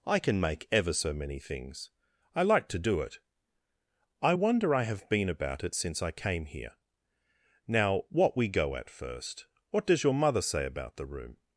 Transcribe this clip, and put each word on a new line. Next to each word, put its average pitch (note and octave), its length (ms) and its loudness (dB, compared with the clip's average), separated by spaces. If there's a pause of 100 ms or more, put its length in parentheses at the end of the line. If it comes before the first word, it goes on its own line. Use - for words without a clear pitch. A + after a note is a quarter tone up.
I G3 140 2
can G#2+ 200 2
make D#2+ 320 0
ever F2+ 220 2
so D2+ 200 -2
many C#2+ 240 -6
things. C2+ 520 -10 (440)
I E3 100 0
like G3+ 260 2
to F#2 100 -4
do F2+ 220 0
it. - 180 -10 (1000)
I D#3 120 4
wonder G3 420 2
I B2+ 100 2
have A2 260 -6
been G2+ 180 4
about C#2 360 -4
it F2 120 -4
since - 280 -4
I E2 100 -2
came E2+ 340 -4
here. C2 260 -12 (960)
Now G#2 440 2
what E3 260 2
we A#2+ 120 2
go D#2 280 0
at A#1+ 140 -10
first? - 560 -12 (240)
What G#3 160 0
does E3+ 180 4
your C3+ 100 4
mother C#3 280 2
say C#2 240 -2
about C2 300 -8
the C#2+ 100 -8
room B1+ 320 -12 (180)